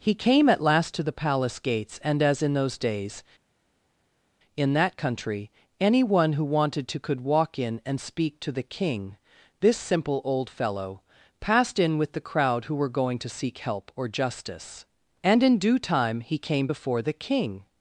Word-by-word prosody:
He 215 -1 +2
came 260 +7 +6
at 220 - +4
last 155 +2 +3
to 170 - -2
the 155 -1 -3
palace 135 -5 -1
gates, 110 -6 -4
and 150 0 +1
as, 145 0 +3
in 145 -2 +1
those 135 -2 -1
days, 105 -3 -4 1.4
in 140 -1 +2
that 175 +5 +2
country, 110 -3 -5 0.3
any 220 +7 +5
one 175 -9 +4
who 155 +2 0
wanted 150 -2 0
to 155 - -5
could 140 -2 -4
walk 150 +3 +1
in 115 -3 -3
and 135 0 -4
speak 155 -3 -4
to 150 - -5
the 130 -1 -5
King, 115 - -5 0.4
this 220 +4 +5
simple 150 -6 -1
old 130 -3 -2
fellow 95 -2 -5 0.4
passed 235 0 +3
in 160 -4 +3
with 150 -1 -1
the 160 - -7
crowd 125 -6 +1
who 150 - -4
were 145 -1 0
going 125 -1 -1
to 120 - -8
seek 120 +2 -6
help 100 -1 -6
or 130 -2 -5
justice, 125 +3 -6 0.4
and 215 +7 +6
in 255 -3 +6
due 220 +6 +4
time 120 - 0
he 150 +6 -4
came 140 -2 -1
before 135 -5 -2
the 155 +4 -4
King. 120 - -3
145 Hz, 185 wpm, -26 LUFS, 125-160 Hz, 1.4 s, came